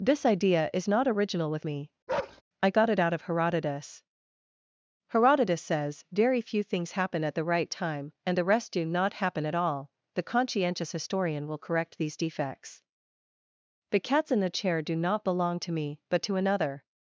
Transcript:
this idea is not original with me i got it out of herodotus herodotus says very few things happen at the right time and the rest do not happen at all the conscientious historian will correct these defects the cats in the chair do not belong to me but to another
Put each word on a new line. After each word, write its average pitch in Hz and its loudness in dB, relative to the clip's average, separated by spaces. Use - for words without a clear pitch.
this 277 2
idea 185 4
is - -2
not 220 2
original 202 0
with 156 -4
me 143 -6
i 196 4
got 220 4
it 190 2
out 170 2
of 160 -4
herodotus 165 -2
herodotus 233 4
says 151 -4
very 240 2
few 208 -2
things 175 -4
happen 180 -2
at 147 -2
the 160 -2
right 170 0
time 151 -6
and 180 0
the 175 0
rest 214 0
do 170 0
not 175 0
happen 180 -2
at 151 -2
all 151 -2
the 175 -2
conscientious 185 -2
historian 156 -2
will 151 -6
correct 165 -4
these 151 -4
defects - -6
the 208 2
cats 302 0
in 233 4
the 185 2
chair 170 -2
do 160 -4
not 175 0
belong 175 0
to 170 -6
me 151 -4
but 175 0
to 196 -2
another 190 0